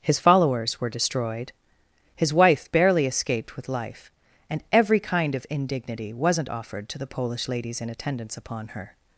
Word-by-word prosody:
His 150 Hz, -3 st, +1 dB
followers 135 Hz, -10 st, +5 dB
were 120 Hz, -, -2 dB
destroyed, 115 Hz, +1 st, -2 dB, 0.6 s
his 160 Hz, -2 st, 0 dB
wife 175 Hz, -3 st, +6 dB
barely 170 Hz, -2 st, +5 dB
escaped 130 Hz, -3 st, -2 dB
with 130 Hz, -, -12 dB
life, 120 Hz, -4 st, -7 dB, 0.4 s
and 155 Hz, -, -4 dB
every 220 Hz, -1 st, +6 dB
kind 175 Hz, -7 st, -1 dB
of 130 Hz, -, -7 dB
indignity 130 Hz, -6 st, -6 dB
wasn't 160 Hz, +4 st, 0 dB
offered 110 Hz, -3 st, -9 dB
to -, -, -7 dB
the 135 Hz, -, -8 dB
Polish 120 Hz, -2 st, -5 dB
ladies 120 Hz, -2 st, -5 dB
in 115 Hz, -, -6 dB
attendance 115 Hz, -2 st, -7 dB
upon 110 Hz, 0 st, -11 dB
her. -, -, -12 dB
130 Hz, 165 wpm, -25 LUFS, 115-155 Hz, 0.6 s, wife